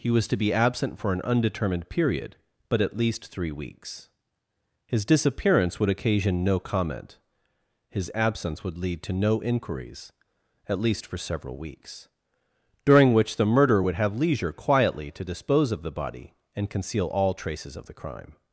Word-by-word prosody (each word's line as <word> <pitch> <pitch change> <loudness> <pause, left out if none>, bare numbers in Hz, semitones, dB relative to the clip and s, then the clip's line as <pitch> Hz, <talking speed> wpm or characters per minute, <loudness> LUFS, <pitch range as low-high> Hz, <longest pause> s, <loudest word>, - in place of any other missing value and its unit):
He 120 - -2
was 115 -2 +2
to - - 0
be 105 0 +1
absent 120 +3 +1
for 100 -3 -2
an 90 - -3
undetermined 110 -7 -1
period, 140 - -1 0.3
but - - +2
at - - -1
least 115 -1 -1
three 85 -4 -6
weeks. 75 0 -12 0.8
His 110 -4 -1
disappearance 145 - +3
would 105 -2 +2
occasion 100 -3 0
no 95 -1 +2
comment; 90 -8 -5 0.7
his 90 -3 -5
absence 110 -8 -2
would 90 -3 -7
lead 90 -2 -5
to 95 - -5
no 105 +4 +1
inquiries, 115 - -5 0.5
at 100 -2 -2
least 110 -1 -1
for - - -9
several 60 - -7
weeks, 75 +1 -14 0.7
during 140 -3 +9
which 110 -1 +3
the 115 - +2
murderer 115 -3 +5
would 90 -1 -1
have 105 -2 0
leisure 135 - 0
quietly 75 -1 +1
to 95 - -10
dispose 140 - +1
of - - -5
the - - -6
body - - -9 0.2
and 100 0 -4
conceal 100 -1 -2
all 95 0 0
traces 80 -4 -8
of - - -14
the - - -19
crime. - - -13
100 Hz, 170 wpm, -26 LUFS, 90-115 Hz, 0.8 s, during